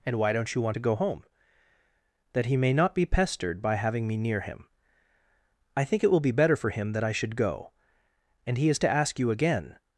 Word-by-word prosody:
"And 125 -2 -2
why 105 -1 +2
don't 115 +1 -2
you 125 - +1
want 110 -2 -2
to - - -6
go 115 -2 +1
home?" - - -3 1.1
"That 125 -1 0
he 135 +2 +1
may 130 0 +3
not 180 +6 +3
be 180 -1 +3
pestered 95 - -1
by 110 0 0
having 110 +1 -2
me 110 0 -3
near 110 -2 -1
him. - - -12 1.1
I 140 - +1
think 215 +9 -1
it 210 - +5
will 180 -3 +5
be 135 -3 +2
better 155 +5 +5
for 115 - -3
him 105 0 -5
that 110 0 -2
I 110 -1 0
should 110 +1 -3
go." 115 -4 -3 0.7
"And 125 0 -2
he 155 +4 +3
is 145 -2 +2
to - - +3
ask 150 -1 +1
you 120 -3 +1
again?" 155 +9 -1
120 Hz, 230 wpm, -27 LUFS, 110-150 Hz, 1.1 s, it